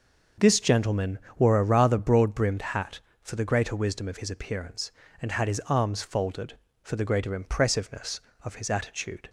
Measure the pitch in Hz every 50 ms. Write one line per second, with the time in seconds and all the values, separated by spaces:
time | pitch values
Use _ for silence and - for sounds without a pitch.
0 | _ _ _ _ _ _ _ - - 214 208 - - - 127 117 107 110 104 101
1 | 95 95 95 - - - - - 131 117 110 104 98 101 113 117 123 123 120 101
2 | 104 - 120 117 113 107 104 117 110 101 98 98 - - - 107 95 - - -
3 | _ _ _ _ _ - - 110 110 98 123 120 117 - 113 104 107 101 98 -
4 | 104 95 90 - 98 95 98 _ - - 110 95 85 90 - - - - _ _
5 | - - _ - - 110 101 113 113 107 104 98 - - 143 127 113 104 104 101
6 | - - - 110 95 92 92 - 101 - - - _ _ _ _ _ - - 107
7 | 107 104 110 101 101 104 98 92 95 _ - - 135 120 - 110 98 - - -
8 | - - - - _ _ _ _ - - - - - - 107 101 - - - -
9 | - 104 101 - - -